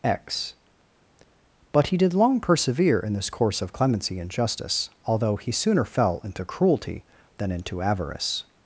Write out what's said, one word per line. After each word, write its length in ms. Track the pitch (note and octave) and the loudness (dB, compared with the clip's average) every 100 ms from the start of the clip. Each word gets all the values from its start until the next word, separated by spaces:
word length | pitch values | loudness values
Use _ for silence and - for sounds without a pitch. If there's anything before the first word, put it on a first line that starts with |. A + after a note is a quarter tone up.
X. 520 | B2+ F#2+ - - - - _ _ _ _ _ _ - _ _ _ _ | 0 -2 -4 -10 -10 -14 _ _ _ _ _ _ -20 _ _ _ _
But 160 | D3 C#3 | 2 4
he 100 | F3+ | 2
did 160 | F#3 | 2
long 260 | F3+ A#3 C4 | 4 4 2
persevere 600 | - E3 - B2 F3+ G#2+ | 2 2 2 2 4 2
in 140 | G#2+ | 0
this 160 | G2+ - | -4 -4
course 320 | - A2 - | 0 0 0
of 100 | F#2+ | -6
clemency 480 | - C3 A2 - F#2 | 0 2 2 -2 -6
and 100 | E2+ | -6
justice, 600 | - A#2 - - - - _ | -2 -2 -2 -4 -4 -6 _
although 320 | - A2 A2+ G2+ | -2 0 0 0
he 140 | - | -2
sooner 340 | - G#3+ G3 | -2 2 2
fell 360 | A2 - G#2+ E2+ | 2 2 0 0
into 200 | G#2+ - | -8 -8
cruelty 600 | F#2 - F#3 D3 - G2 _ - _ - | -10 0 2 2 -2 -10 _ -20 _ -6
than 140 | G2+ | -4
into 300 | F2+ - F2+ | -2 -4 -2
avarice. 640 | F#2+ G2+ D2+ - - - - _ | 0 0 -2 -6 -6 -6 -10 _